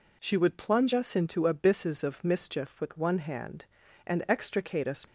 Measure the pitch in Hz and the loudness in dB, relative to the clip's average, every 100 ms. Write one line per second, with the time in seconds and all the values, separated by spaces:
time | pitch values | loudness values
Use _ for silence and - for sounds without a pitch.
0 | _ _ - 190 170 - - 220 254 247 | _ _ -2 4 4 2 0 2 4 2
1 | 247 190 170 - 165 156 190 202 170 147 | 0 -2 0 2 2 4 4 4 -2 -2
2 | 143 135 175 175 - 151 135 - 156 - | -4 -2 0 0 0 -6 -6 -8 -10 -2
3 | 165 180 147 127 117 - - _ _ - | 0 0 -2 -8 -8 -12 -18 _ _ -16
4 | - 175 - - - 196 185 165 127 139 | -4 -4 0 0 0 -6 -2 -4 -2 -6
5 | - | -10